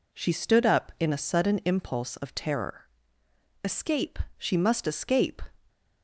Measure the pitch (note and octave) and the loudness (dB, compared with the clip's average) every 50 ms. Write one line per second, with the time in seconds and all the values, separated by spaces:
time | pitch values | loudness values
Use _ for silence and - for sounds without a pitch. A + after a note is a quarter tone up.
0 | _ _ _ - - F3+ E3 - - - A3+ A#3 A#3 A3 E3 C3+ - - - _ | _ _ _ -4 -2 -2 -2 -2 2 4 4 6 6 6 4 2 2 -2 -4 _
1 | E3 D#3 D3 C#3 - - - E3+ F3 G3+ G#3 G3 - F#3 F3+ F#3+ - - C3 A#2+ | 0 0 0 -2 -4 0 0 2 2 2 0 2 0 0 0 0 -2 -2 -4 -4
2 | B2 - - - C#3+ B2+ - - - D#3 D3 B2+ G2 - - - - _ _ _ | -4 -6 -8 -10 -10 -8 -8 -6 -4 -2 -2 -2 -2 -6 -8 -12 -20 _ _ _
3 | _ _ _ _ _ _ _ _ _ _ _ _ - G3 - - - - D#4 C#4 | _ _ _ _ _ _ _ _ _ _ _ _ -8 -6 -6 -6 -4 -2 -2 -2
4 | G3+ - _ - - - - - - - F#3+ E3+ F3 G#3+ A#3 - - D3+ D3+ - | -2 -4 _ -6 -6 -6 -6 -10 -4 0 0 2 2 2 0 0 -2 -6 -6 -6
5 | - - C3+ C3+ F#3+ - - - - - - _ _ _ _ _ _ _ _ _ | -4 0 2 2 2 0 -2 -8 -10 -10 -10 _ _ _ _ _ _ _ _ _